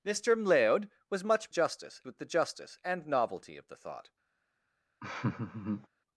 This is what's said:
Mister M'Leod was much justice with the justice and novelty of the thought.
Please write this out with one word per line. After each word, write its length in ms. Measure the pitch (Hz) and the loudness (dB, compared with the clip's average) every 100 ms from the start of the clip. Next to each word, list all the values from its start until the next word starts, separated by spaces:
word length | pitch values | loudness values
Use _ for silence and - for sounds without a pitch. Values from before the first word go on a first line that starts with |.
Mister 320 | 196 208 - | -4 -2 2
M'Leod 540 | 226 202 151 110 165 202 _ _ | 2 6 6 6 4 0 _ _
was 120 | 196 | -6
much 280 | 202 220 - | 2 0 2
justice 520 | - 151 - - - | 0 0 -2 -16 -16
with 140 | 131 - | -20 -14
the 60 | |
justice 520 | 151 165 143 - 139 - | -2 0 0 -4 -18 -12
and 240 | 180 180 151 | -6 -6 -2
novelty 500 | 135 110 92 - 73 | 0 0 -4 -12 -18
of 120 | _ | _
the 80 | - | -16
thought. 340 | 82 67 - _ _ _ _ _ _ _ _ _ - - 107 - 107 113 104 101 - _ _ | -12 -14 -16 _ _ _ _ _ _ _ _ _ -12 -6 -6 -4 -10 -10 -6 -8 -8 _ _